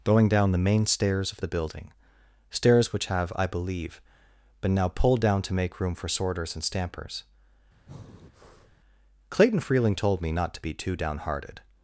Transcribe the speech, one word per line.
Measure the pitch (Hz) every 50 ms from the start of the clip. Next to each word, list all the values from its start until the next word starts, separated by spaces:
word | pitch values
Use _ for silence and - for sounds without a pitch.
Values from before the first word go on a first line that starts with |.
| _
Going | 104 104 113 110 101
down | 104 104 101 98
the | 92
main | 87 90 98 104 107 107
stairs | - - - 107 98 95 95 95 -
of | - -
the | - 85
building, | 87 85 80 78 - - 90 - _ _ _ _ _ _ _ _ _ _ _ _
stairs | - - - 123 120 120 117 -
which | - 104 -
have | - 95 90 87 90 -
I | - 95
believe | 90 - 87 87 92 92 87 80 73 - - _ _ _ _ _ _ _ _ _ _ _ _
been | - 95 95
now | 98 92 90
pulled | - - - 127 127 117
down | 110 107 98 98
to | 95 - 98
make | 92 92 90 - -
room | 95 90 85
for | - - 85
sorters | - - 95 92 90 87 82 - -
and | 82 -
stampers, | - - 98 90 87 - - - - - - - _ _ _ _ _ _ _ _ _ _ _ _ - - - - - - - - - _ _ - - - - - _ _ _ _ _ _ _ _ _ _ _ _ _
Clayton | - - 202 254 220 170
Freeling | - - 135 131 117 107 98
told | - - 101 98 85
me | 85 80
not | 80 85 87 80 -
to | -
be | - 80 76
too | - - 95 92
downhearted. | 80 82 78 76 73 - 82 73 69 - 50 - - _ _ _ _